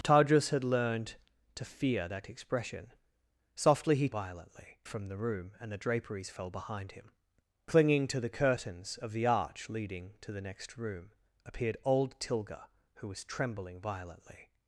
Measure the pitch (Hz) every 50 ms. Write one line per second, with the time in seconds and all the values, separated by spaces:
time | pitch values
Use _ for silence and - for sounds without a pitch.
0 | - - 147 147 143 139 151 147 139 - 151 139 127 123 127 123 120 117 113 113
1 | 110 - - - _ _ _ _ _ _ _ - 120 - - - 143 135 120 101
2 | 87 90 98 92 - - 113 - - _ 127 123 107 - - 90 95 110 - _
3 | _ _ _ _ _ _ _ _ _ _ _ - - 156 147 - - 160 151 131
4 | 143 131 - 107 98 92 90 85 82 - _ - - - - _ _ - - 110
5 | 101 92 98 98 110 117 107 95 87 95 - - 117 110 104 95 - 123 117 117
6 | - - 110 98 95 - - - 95 92 92 95 - - 110 98 98 92 - -
7 | - - _ _ _ _ _ _ _ _ _ _ _ - - 165 156 151 147 143
8 | 139 127 - 135 117 113 - - 147 135 127 120 - - 87 87 92 - - -
9 | 120 113 107 113 113 120 120 104 85 76 - - - - 110 113 107 95 95 90
10 | 90 92 101 _ - - 104 98 98 98 95 - - - - 120 117 110 98 87
11 | 85 104 _ _ _ _ _ _ _ - - - 123 113 104 - - 135 135 135
12 | 135 127 - _ - - 127 113 104 - 92 - - _ _ _ _ _ _ -
13 | - 104 92 - - - - - 139 123 110 101 92 90 90 90 95 107 101 92
14 | 90 87 82 - _ - - - - _ _ _ _